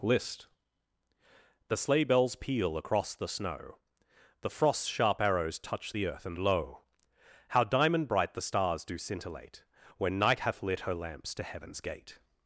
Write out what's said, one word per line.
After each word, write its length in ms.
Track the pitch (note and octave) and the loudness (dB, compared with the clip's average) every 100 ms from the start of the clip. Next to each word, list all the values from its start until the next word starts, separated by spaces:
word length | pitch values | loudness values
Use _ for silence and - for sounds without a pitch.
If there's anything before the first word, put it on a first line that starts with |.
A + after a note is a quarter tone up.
list! 440 | G#2+ B2 - - - _ _ _ _ _ _ _ _ - _ _ _ | 4 2 0 -12 -18 _ _ _ _ _ _ _ _ -20 _ _ _
the 100 | A2+ | -4
sleigh 260 | - D3 | 2 2
bells 320 | C#3 B2+ B2+ | 4 4 4
peal 400 | - - B2+ F2+ | 0 -4 0 0
across 380 | D#2 - G#2+ - | -2 0 0 0
the 140 | - F2+ | -8 -8
snow; 500 | - F#2+ D2+ B1+ - _ _ _ _ _ _ | -4 -6 -6 -12 -18 _ _ _ _ _ _
The 80 | - | -8
frost's 380 | - D3+ - - | 2 2 2 -4
sharp 340 | - A2+ G2 | 2 2 4
arrows 380 | G#2 F#2 E2 - | 2 2 0 -6
touch 340 | - G#2+ - | -8 -8 -6
the 160 | G#2+ F#2 | -4 -4
earth 180 | D2+ | -4
and 140 | F#2+ E2+ | -8 -2
lo! 440 | G2 F#2 C2+ - _ _ _ _ - - _ | 2 2 0 -12 _ _ _ _ -20 -20 _
How 140 | B2 | 2
diamond 440 | A2 C3 D#3 E3 C#3+ | 4 4 4 2 2
bright 280 | G2+ F2 | 2 2
the 80 | - | -2
stars 420 | - G#2 F#2 E2 | -2 0 2 0
do 140 | - E2+ | -4 -8
scintillate 640 | - F#2 F2+ D2+ - - _ _ - - | -6 -6 -6 -12 -14 -20 _ _ -20 -2
When 220 | F#2+ F#2+ | 0 4
Night 220 | G#2+ C3 | 4 4
hath 200 | A#2 - | 0 -2
lit 200 | G2 F#2 | -2 -2
her 120 | - | -2
lamps 400 | F2 E2+ D2+ - | -4 -6 -10 -10
to 100 | - | -10
Heaven's 380 | - F2 - G2+ | -10 -10 -12 -10
gate. 380 | - D2+ - - _ _ | -10 -10 -14 -20 _ _